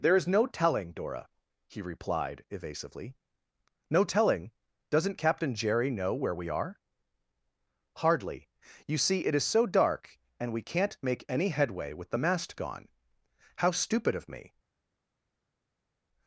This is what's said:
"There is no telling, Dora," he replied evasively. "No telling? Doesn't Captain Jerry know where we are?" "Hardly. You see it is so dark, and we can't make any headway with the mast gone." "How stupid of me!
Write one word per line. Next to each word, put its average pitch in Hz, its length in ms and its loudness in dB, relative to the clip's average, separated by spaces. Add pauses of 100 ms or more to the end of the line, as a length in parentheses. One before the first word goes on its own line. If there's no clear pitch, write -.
"There 165 140 6
is 170 120 2
no 202 200 4
telling, 120 460 2
Dora," 71 360 -6 (380)
he - 120 -10
replied 82 720 -4
evasively. 82 640 -10 (720)
"No 175 160 4
telling? 120 480 2 (380)
Doesn't 160 300 0
Captain 160 340 2
Jerry 113 380 0
know 98 240 0
where 127 180 -2
we 85 160 -4
are?" 101 300 -4 (1160)
"Hardly. 101 500 0 (400)
You 151 100 -2
see 190 260 0
it 151 120 0
is 143 80 2
so 226 240 2
dark, 170 500 0 (220)
and 120 120 -2
we 113 120 -4
can't 190 400 -2
make 127 260 -2
any 165 200 0
headway 104 440 0
with 82 160 -10
the - 80 -2
mast 165 400 -2
gone." 62 320 -8 (720)
"How 180 140 2
stupid 175 440 0
of - 140 -8
me! - 240 -14 (1700)